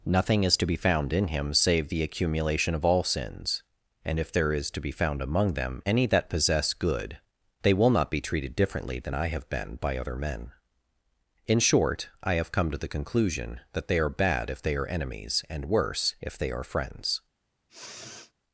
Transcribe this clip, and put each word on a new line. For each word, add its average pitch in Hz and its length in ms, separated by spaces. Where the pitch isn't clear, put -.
Nothing 95 400
is 92 140
to - 80
be 82 100
found 78 380
in 92 140
him 73 260
save 80 360
the 82 120
accumulation 78 720
of 76 100
all 87 200
sins, 50 580
and 80 160
if 80 120
there 78 200
is 73 200
to - 100
be 71 100
found 73 300
among 82 320
them 65 320
any 117 220
that 101 220
possess 80 440
good, 58 460
they 101 120
will 110 180
not 85 180
be 76 120
treated 69 340
differently - 420
than 65 180
I 76 140
have 78 220
been 55 320
by 69 160
other 62 180
men; 64 380
in 117 120
short 85 480
I 92 120
have 82 180
come 85 180
to - 60
the - 100
conclusion 73 720
that - 160
they 87 100
are 78 100
bad 71 400
if 67 120
they 73 160
are 69 100
enemies, 64 600
and 73 160
worse - 560
if - 160
they 69 120
are 62 140
friends. - 580